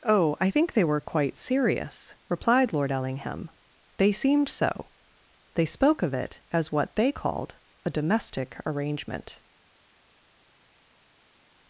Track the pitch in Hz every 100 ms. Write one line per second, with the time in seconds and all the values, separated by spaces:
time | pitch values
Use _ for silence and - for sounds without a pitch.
0 | 233 214 160 151 190 285 330 - 165 151
1 | - 156 143 - - 262 240 123 147 -
2 | - - _ 175 - 247 254 151 139 135
3 | 131 135 - - 170 _ _ _ _ -
4 | 196 196 269 285 285 - - - - _
5 | _ _ _ _ _ - 160 - 277 311
6 | 160 127 - - _ 170 160 147 - -
7 | 254 - - - - - _ _ - 151
8 | 156 220 - - 131 - - 143 143 147
9 | - - - - _ _ _ _ _ _
10 | _ _ _ _ _ _ _ _ _ _
11 | _ _ _ _ _ _